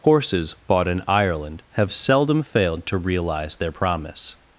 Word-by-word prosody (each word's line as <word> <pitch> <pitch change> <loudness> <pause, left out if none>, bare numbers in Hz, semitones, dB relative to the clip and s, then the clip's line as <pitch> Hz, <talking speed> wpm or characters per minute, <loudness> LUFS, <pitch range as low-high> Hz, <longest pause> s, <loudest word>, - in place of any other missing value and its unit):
Horses 125 - +3
bought 90 0 +3
in 90 +1 -1
Ireland 85 -5 +1
have 105 -3 0
seldom 140 +8 +4
failed 85 - 0
to 95 - -1
realize 85 -4 -3
their 85 -1 -3
promise. 80 -1 -4
90 Hz, 145 wpm, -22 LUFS, 80-105 Hz, -, seldom